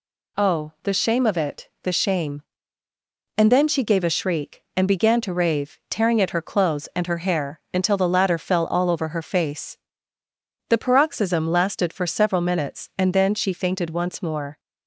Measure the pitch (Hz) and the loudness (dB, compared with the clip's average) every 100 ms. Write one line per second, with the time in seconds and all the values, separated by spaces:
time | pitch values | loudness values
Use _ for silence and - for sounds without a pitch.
0 | _ _ _ - 202 165 151 _ - 190 | _ _ _ 0 2 2 -4 _ -4 -2
1 | - 240 240 170 147 - - _ 180 180 | 0 2 2 0 -4 -6 -20 _ -4 -2
2 | - 190 151 143 _ _ _ _ _ _ | -2 -2 -2 -6 _ _ _ _ _ _
3 | _ _ _ - 214 254 302 - 220 196 | _ _ _ 2 4 6 4 0 2 2
4 | 170 - 190 165 147 - _ - 190 190 | 2 -2 -2 -2 -4 -14 _ -2 0 2
5 | 220 233 202 175 175 151 143 - _ - | 2 2 0 -2 0 0 -4 -12 _ -2
6 | 226 226 190 175 - 208 185 147 - 180 | 2 2 0 -2 -2 0 2 0 -4 -6
7 | 175 170 180 165 143 151 _ 180 190 196 | -4 -2 -2 -2 -2 -10 _ -4 0 2
8 | 180 180 190 165 - 175 165 180 180 165 | 2 2 2 0 0 0 2 0 0 0
9 | 160 165 - 185 156 147 - - _ _ | -2 -6 -2 -2 -2 -6 -14 -18 _ _
10 | _ _ _ _ _ _ _ 226 - 254 | _ _ _ _ _ _ _ -2 2 2
11 | 311 - 190 170 160 175 190 - 180 - | 2 0 0 0 0 0 0 -2 -4 -2
12 | 175 - 208 180 175 175 143 - - - | -6 0 0 2 0 -2 -4 -8 -12 -2
13 | 185 190 190 208 - 180 180 185 165 160 | 0 2 2 0 -4 -2 -2 -2 -4 -2
14 | 175 - 170 156 143 147 _ _ | -4 -4 -4 -4 -6 -10 _ _